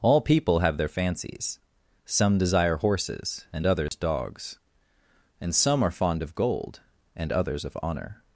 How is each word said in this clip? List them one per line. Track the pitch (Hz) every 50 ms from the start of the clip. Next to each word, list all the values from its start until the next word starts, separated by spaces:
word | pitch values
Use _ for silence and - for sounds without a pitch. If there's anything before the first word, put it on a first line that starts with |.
All | - - 135 151
people | 147 - 151 160 156 - 85 82
have | 87 82 76
their | 71 76
fancies; | 76 - 90 90 92 87 - - - - - - - - _ _ _ _ _ _ _ _ _ _
some | - - - 104 101 101 95
desire | 92 87 92 90 87 85 82
horses, | 78 - 104 101 90 - - - 50 - - - - - _ -
and | 80 80
others | 92 92 78 76 76 -
dogs; | _ - 82 78 67 60 50 - - - - - _ _ _ _ _ _ _ _ _ _ _ _ _ _ _ _ _
and | - 87 85
some | - - 143 143 139 110
are | 90
fond | 87 - 95 87 82 80 78
of | 73 -
gold, | - 104 123 95 - - - - - _ _ _ _ _ _ _
and | - 82 78
others | - 87 92 - 71 73 -
of | 69 - - -
honor. | 82 82 - 50 - 104 - _ _ _